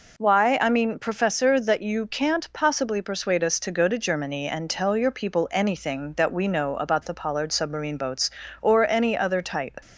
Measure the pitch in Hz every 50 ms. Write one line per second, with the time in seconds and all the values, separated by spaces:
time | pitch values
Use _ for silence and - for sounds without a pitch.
0 | _ - - _ 220 208 196 196 208 240 269 - - 226 240 233 226 226 208 -
1 | - 226 214 - 240 214 - - 254 262 269 269 220 214 214 - - 208 214 220
2 | 220 220 - - 277 302 320 339 320 - - - 311 302 294 - 269 220 214 202
3 | 185 - 196 - - 196 180 170 170 165 - - - 196 180 170 170 185 226 240
4 | - - 165 147 143 139 143 143 143 147 - 160 165 160 - - 185 196 208 220
5 | 240 262 254 - 220 196 - 170 165 - - 190 202 208 180 - - 151 135 135
6 | 143 147 151 - 165 - 165 175 190 196 185 156 147 139 139 - 151 156 160 156
7 | - - 170 - - 156 147 147 151 156 - - 160 151 151 151 151 151 147 139
8 | 139 131 131 - - - - - - - - - - 165 220 226 226 - 220 226
9 | 240 226 214 - 196 185 185 185 180 - - 156 135 - - - - - -